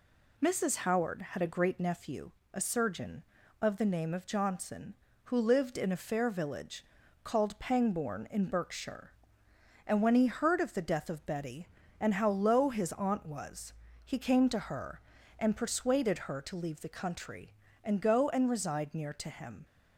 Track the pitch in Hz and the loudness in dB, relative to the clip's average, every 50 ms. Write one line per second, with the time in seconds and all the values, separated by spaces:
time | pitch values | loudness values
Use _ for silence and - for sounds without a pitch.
0 | _ _ _ _ _ _ _ _ 277 339 370 - 370 294 - - - 185 180 185 | _ _ _ _ _ _ _ _ 2 2 2 2 0 0 0 0 2 2 4 4
1 | 165 - 85 - 180 - - 190 175 170 - - 175 185 - - 175 175 175 - | 2 0 -4 -8 -10 -8 -4 -2 -2 -2 2 2 2 2 2 0 -2 -2 -2 -4
2 | - - 139 95 71 - - _ _ _ - 196 - - - 240 233 220 170 - | -6 -10 -8 -8 -10 -12 -16 _ _ _ -6 -4 -4 -2 0 0 0 0 -2 -4
3 | - - - 139 - _ _ _ - _ _ _ - 214 202 - 226 202 185 165 | -8 -10 -10 -14 -16 _ _ _ -20 _ _ _ 0 0 2 2 0 0 2 0
4 | 160 160 165 185 - - - 208 196 196 185 175 - - - 85 - 214 208 _ | -2 -2 -4 -4 -4 -4 -2 0 0 0 -2 -4 -8 -10 -10 -10 -12 -14 -14 _
5 | _ _ _ _ _ - 247 240 220 220 247 277 269 247 - - - 185 185 170 | _ _ _ _ _ -2 0 2 4 6 6 4 4 0 -4 -2 0 0 -2 -2
6 | - - 220 220 240 247 202 180 156 143 127 80 - - - - _ _ _ - | -4 -4 -2 0 0 0 0 -2 -4 -4 -6 -8 -10 -12 -14 -16 _ _ _ -20
7 | _ - _ _ _ - - 220 214 208 - _ - - 254 247 240 226 185 165 | _ -20 _ _ _ 0 2 2 2 2 -2 _ -2 0 2 4 4 2 2 0
8 | 147 113 101 143 226 - - 208 190 165 - 180 165 - - - - - - - | -2 -4 -4 -6 -8 -4 -2 -2 0 2 0 -2 -2 -2 -8 -10 -10 -10 -12 -12
9 | - - - _ - _ _ _ _ _ - _ _ - _ - _ - 214 208 | -16 -20 -20 _ -20 _ _ _ _ _ -20 _ _ -20 _ -16 _ 0 2 4
10 | 208 233 240 247 254 247 - - 294 320 359 359 339 226 - 202 165 156 170 151 | 6 6 8 6 6 6 2 2 4 4 4 4 0 -2 -2 -4 -2 0 -2 -2
11 | - - 170 151 - - 156 143 139 127 120 151 175 - - - - - _ - | -2 -6 -10 -8 -6 -6 -6 -4 -6 -8 -12 -12 -14 -16 -20 -20 -20 -20 _ -2
12 | - 214 196 190 226 214 196 196 202 214 233 254 285 285 240 214 247 - - - | 0 0 2 2 2 2 2 4 4 6 6 6 4 2 0 -2 -2 -2 -4 -4
13 | 202 190 208 208 - 151 147 135 101 - - - - - - - - - - - | -2 -2 -2 -2 -4 -10 -10 -10 -10 -12 -12 -14 -16 -16 -18 -20 -20 -20 -20 -20
14 | - - - 240 - - 254 254 262 254 - 202 - - 156 123 87 69 - - | -8 -6 -6 -4 0 2 4 4 4 4 2 -2 -4 -4 -8 -8 -8 -10 -12 -16
15 | - - - - - - - - 220 220 208 - 233 - - - - 247 254 285 | -18 -20 -20 -20 -20 -20 -8 -2 -2 -2 0 -2 -4 -4 -4 -2 0 2 2 2
16 | 269 220 175 - - - 147 139 143 - 202 175 170 170 156 - - 156 - - | 2 0 -2 -2 -4 -8 -8 -8 -8 -8 -8 -6 -6 -6 -6 -8 -12 -12 -10 -6
17 | - 175 175 - - - 104 - - - - _ _ - _ _ _ 220 208 196 | -6 -6 -6 -6 -10 -12 -12 -14 -16 -18 -20 _ _ -20 _ _ _ -2 -2 2
18 | - 214 220 247 277 294 - 262 254 247 247 214 - 175 147 151 151 147 - 160 | 4 4 6 6 4 4 4 2 2 2 2 0 0 -2 -2 -2 -2 -4 -4 -6
19 | 151 147 147 - - 156 - - 135 120 107 - 151 _ _ _ _ _ _ | -6 -6 -8 -10 -12 -12 -10 -12 -12 -14 -12 -14 -18 _ _ _ _ _ _